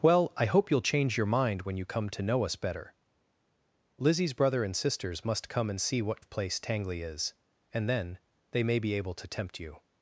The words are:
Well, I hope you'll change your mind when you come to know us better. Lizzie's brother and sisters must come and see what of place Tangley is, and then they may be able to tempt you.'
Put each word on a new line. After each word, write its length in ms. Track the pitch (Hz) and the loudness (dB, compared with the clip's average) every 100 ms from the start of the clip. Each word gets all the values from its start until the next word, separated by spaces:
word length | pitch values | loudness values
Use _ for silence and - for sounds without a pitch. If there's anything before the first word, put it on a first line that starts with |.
Well, 280 | 160 180 175 | 8 6 2
I 100 | - | 0
hope 260 | 117 185 - | 4 4 4
you'll 100 | 139 | 2
change 340 | - 147 135 | 2 0 2
your 120 | 113 104 | 2 2
mind 340 | 120 127 95 | 2 2 0
when 160 | 92 95 | -4 -4
you 80 | |
come 240 | 92 117 104 | -4 -4 -4
to 140 | - | -2
know 200 | 98 127 | 0 0
us 120 | 98 | 0
better. 400 | - 95 82 - _ _ _ _ _ _ _ _ _ _ - | -2 -4 -6 -12 _ _ _ _ _ _ _ _ _ _ 0
Lizzie's 340 | 139 165 175 | 2 4 0
brother 300 | 127 135 127 | 2 2 4
and 120 | 101 | 0
sisters 480 | 95 147 - 92 85 | 0 -2 -2 -6 -4
must 240 | 113 107 - | -2 -2 -2
come 220 | - 107 | -2 -2
and 100 | 98 | -2
see 220 | - 127 | -2 -2
what 220 | 107 110 | -2 -4
of 100 | - | -6
place 300 | - 92 - | -4 -4 -4
Tangley 420 | - 110 95 87 | -4 -2 -2 -4
is, 320 | 82 78 - _ _ _ _ | -6 -6 -8 _ _ _ _
and 160 | 117 107 | -4 -2
then 300 | 123 87 92 _ _ _ | -2 -4 -10 _ _ _
they 100 | 123 | 0
may 160 | 117 117 | 2 2
be 160 | 107 | 2
able 220 | 101 95 | 0 -2
to 120 | 90 - | -8 -8
tempt 320 | - 95 - | -8 -8 -8
you.' 240 | 80 - _ _ | -14 -14 _ _